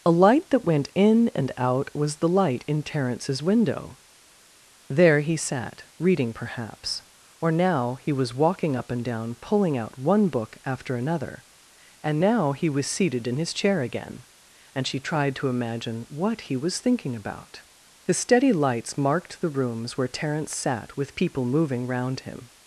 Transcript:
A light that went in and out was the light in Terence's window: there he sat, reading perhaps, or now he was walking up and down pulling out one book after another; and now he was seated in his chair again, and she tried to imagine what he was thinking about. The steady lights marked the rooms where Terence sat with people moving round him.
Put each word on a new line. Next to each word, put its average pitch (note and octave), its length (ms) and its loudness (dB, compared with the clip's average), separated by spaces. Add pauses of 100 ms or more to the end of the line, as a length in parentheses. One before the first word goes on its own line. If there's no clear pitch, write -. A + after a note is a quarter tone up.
A E3+ 180 6
light A#3 280 6
that B3 160 2
went D3+ 300 2
in A3 400 6
and C3+ 220 -2
out B2+ 360 0
was D3 220 -2
the E3 120 0
light E3+ 400 2
in D3+ 140 0
Terence's C3+ 640 -4
window: G3 560 0 (880)
there D3+ 300 6
he D#3 180 -2
sat, B2 460 -6 (160)
reading D3 340 2
perhaps, - 720 -8 (360)
or E3 120 0
now D#3+ 500 0
he D#3 100 -4
was C3 220 0
walking D#3 420 0
up - 140 -6
and A#2+ 160 -4
down A#2 300 -6
pulling F#3+ 420 0
out A2+ 220 -6
one F#3+ 300 4
book A#2 360 -4
after C3 300 -4
another; C3+ 500 -4 (560)
and D3+ 220 0
now F#3+ 320 4
he D3+ 180 0
was C#3 160 0
seated B2+ 400 0
in B2 120 -2
his E3 140 -4
chair G3 300 0
again, A#2+ 400 -8 (500)
and C3 140 -4
she C#3 140 -6
tried C#3 340 -2
to C#3 140 -4
imagine A#2 640 -4
what G3 320 -4
he C#3 140 -4
was D3+ 220 -4
thinking A3+ 380 -2
about. - 460 -12 (440)
The F3+ 80 2
steady B3 380 4
lights C3+ 440 0
marked C#3+ 440 0
the F3 100 -2
rooms B2 480 -4
where B2+ 100 0
Terence D3+ 460 -4
sat - 420 -4
with C#3 200 -6
people D3 280 -2
moving B2+ 440 0
round B2+ 320 -2
him. - 300 -14 (160)